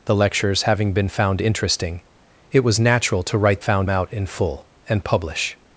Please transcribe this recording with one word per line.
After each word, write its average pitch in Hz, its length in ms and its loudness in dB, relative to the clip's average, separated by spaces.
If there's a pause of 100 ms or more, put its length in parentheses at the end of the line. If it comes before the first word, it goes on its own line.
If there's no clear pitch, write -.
The 107 100 2
lectures 101 480 2
having 104 300 0
been 98 160 0
found 98 320 0
interesting, 92 600 -2 (500)
it 139 100 4
was 113 180 0
natural 117 420 2
to - 160 -4
write 101 240 2
found 98 320 0
out 95 240 -2
in 101 140 -4
full 78 420 -4 (180)
and 107 160 -2
publish. - 540 -4 (200)